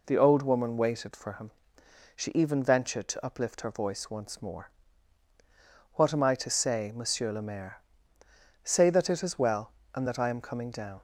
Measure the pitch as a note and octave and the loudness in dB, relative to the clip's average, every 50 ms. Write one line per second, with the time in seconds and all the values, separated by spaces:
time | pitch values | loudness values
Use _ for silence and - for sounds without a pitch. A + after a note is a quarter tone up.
0 | _ - C#3 - C3+ C#3+ D3 C#3+ C#3 C3+ B2+ A#2+ A#2+ A#2 A#2 A#2 A2+ A#2 A#2 - | _ 0 4 6 8 6 6 6 4 2 2 2 0 -2 0 0 0 0 0 -4
1 | - G#2+ - - - G#2+ G2 - A2 G#2+ _ _ _ _ _ - _ - - - | -10 -14 -14 -10 -10 -10 -10 -10 -14 -16 _ _ _ _ _ -20 _ -20 -20 -20
2 | - - _ - - - - E3 E3 D3 D3 C#3 C3 C3+ B2+ B2+ B2 - - A#2+ | -20 -20 _ -8 -8 -2 2 2 2 4 2 0 4 4 4 4 4 -2 -6 -8
3 | - - - - - C3 _ - A#2+ A2+ - - - A2+ - - G#2+ G2+ G2 - | -8 -6 -8 -6 -8 -8 _ -4 -4 -4 -4 -8 -10 -8 -4 -4 -4 -4 -4 -6
4 | - - A2 G#2+ G#2 - - - - G2 F2 E2 - - _ _ _ _ _ _ | -10 -8 -10 -10 -10 -10 -12 -10 -10 -10 -10 -10 -14 -16 _ _ _ _ _ _
5 | _ _ _ _ _ _ _ _ _ _ _ _ _ - - - _ _ _ - | _ _ _ _ _ _ _ _ _ _ _ _ _ -20 -20 -20 _ _ _ 2
6 | D#3 D3 D#3 D3 C#3 C3 C3 B2+ - A#2+ - - - C3+ A#2+ A2 G#2 G#2 A2 A#2 | 2 2 4 2 2 2 2 0 -2 -4 -2 0 0 0 0 -2 -4 -6 -8 -6
7 | A#2 - - - B2 A2 G#2 G#2+ G#2+ G#2 G#2 G2 F#2+ F#2+ - - _ _ _ _ | -4 -4 -4 -2 -2 -2 -2 -4 -6 -6 -8 -8 -10 -12 -14 -18 _ _ _ _
8 | _ _ _ _ - _ - _ - _ _ _ _ - - - F3 F3+ E3+ F#3 | _ _ _ _ -20 _ -20 _ -20 _ _ _ _ -2 4 6 6 8 8 4
9 | E3+ - F3+ E3+ - F3 - - C3 A2+ G#2+ G#2 A2 - _ _ _ _ - C3 | 4 4 -2 -2 -2 -6 -2 0 2 2 2 0 -4 -8 _ _ _ _ -8 -4
10 | C3 B2 A#2+ - B2 A#2+ A#2+ A#2+ - - B2 A#2+ A#2+ A#2+ A#2 A#2 G#2+ G2+ G2 F#2 | -4 -4 -2 0 -2 -2 -2 -4 -8 -8 -8 -8 -8 -8 -8 -8 -10 -10 -10 -12